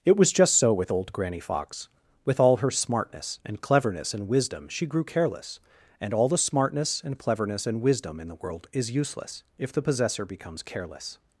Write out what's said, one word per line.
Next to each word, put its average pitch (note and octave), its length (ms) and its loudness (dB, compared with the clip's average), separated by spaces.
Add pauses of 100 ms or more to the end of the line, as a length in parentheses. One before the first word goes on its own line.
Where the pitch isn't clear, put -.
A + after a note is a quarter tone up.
It F#3+ 140 6
was F#3+ 140 8
just - 240 6
so A#2 180 6
with F2+ 160 0
Old F#2+ 240 -2
Granny F2+ 260 -4
Fox. - 480 -6 (380)
With C3+ 140 2
all B2+ 180 8
her B2+ 140 0
smartness - 760 -4
and G#2 160 -8
cleverness A#2 540 2
and G2+ 120 -6
wisdom G#2 400 -2
she - 200 -6
grew D#3 160 -2
careless, - 560 -4 (400)
and G2+ 120 -4
all A2+ 160 4
the E3 120 2
smartness C#3+ 640 0
and C3+ 160 -6
cleverness G#2 480 -2
and A2+ 160 -2
wisdom A#2+ 360 0
in E2 80 -10
the E2+ 120 -12
world E2 340 -8
is B2 160 -2
useless - 540 -6 (160)
if C3 120 -6
the C#3+ 120 -2
possessor A#2+ 420 0
becomes F2+ 380 -12
careless. - 560 -12 (220)